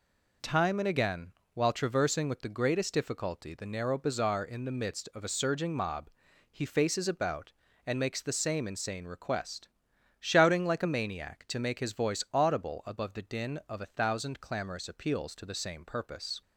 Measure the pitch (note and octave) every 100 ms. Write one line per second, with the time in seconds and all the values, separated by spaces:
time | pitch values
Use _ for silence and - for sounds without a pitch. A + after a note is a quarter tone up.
0 | _ _ _ _ - D#3 F3 G3+ G3 D3+
1 | G#2+ F2 F2 _ _ - A#2+ - B2+ C3
2 | C#3+ - D3 B2+ A2+ G#2+ B2+ E3+ F#3 D#3+
3 | - A2+ G2 E2+ - E2 G2+ G#2+ A#2+ C3+
4 | D3 A#2+ A2 G2+ G2+ A#2+ B2+ B2+ G#2+ -
5 | - A2 G2+ - C3 D3 E3+ D3+ F2 D2+
6 | - _ _ _ _ - D3 - D#3 -
7 | F#3 E3+ F#2 D2+ - _ _ _ - B2+
8 | C3 - - - D#3+ D#3 G#2+ F#2+ - F#2+
9 | F2 F2 - A2+ - - - _ _ _
10 | _ _ - E3+ E3 F3 F3 E3 E3+ C3
11 | G#2+ F#2 C#2+ - - B2 A#2+ A#2+ A#2+ G#2+
12 | A2+ G2+ - C3+ D#3 C#3+ D#2+ D2+ - G#2+
13 | G#2 G#2+ G2 A2+ A#2+ D3+ - G#2 G2 -
14 | A2 A2 C#3 C3 - A2 G2 F2+ - -
15 | D#3 B2+ D2 - F#2+ F#2+ G2 D#2+ - A#2+
16 | - C#2 - - _